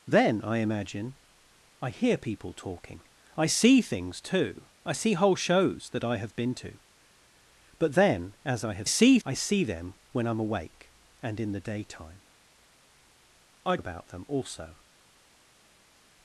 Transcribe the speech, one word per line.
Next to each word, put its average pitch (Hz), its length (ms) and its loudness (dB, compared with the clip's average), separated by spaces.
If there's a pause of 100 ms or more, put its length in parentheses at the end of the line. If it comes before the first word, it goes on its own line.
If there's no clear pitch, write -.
Then 147 360 4
I 110 140 -2
imagine 107 580 -4 (680)
I 135 80 -6
hear 220 280 0
people 98 380 -6
talking. 90 460 -12 (360)
I 160 80 2
see 240 360 6
things 90 380 -6
too. 160 440 -4 (220)
I 160 80 -4
see 220 200 0
whole 185 220 4
shows 175 540 0
that 123 140 -4
I 120 140 -2
have 107 180 -8
been 120 200 -2
to. - 240 -12 (1000)
But 156 160 0
then, 117 500 2
as 127 200 -2
I 110 100 -4
have 101 160 -4
see, 247 420 6
I - 100 -2
see 202 300 0
them 90 300 -6 (180)
when 120 140 0
I'm 113 140 0
awake 104 520 -6 (300)
and 110 180 -6
in 107 120 -4
the 101 80 -4
daytime. 95 600 -10 (1400)
I 180 120 0
about 90 320 -12
them 92 200 -14
also. 87 520 -8 (1500)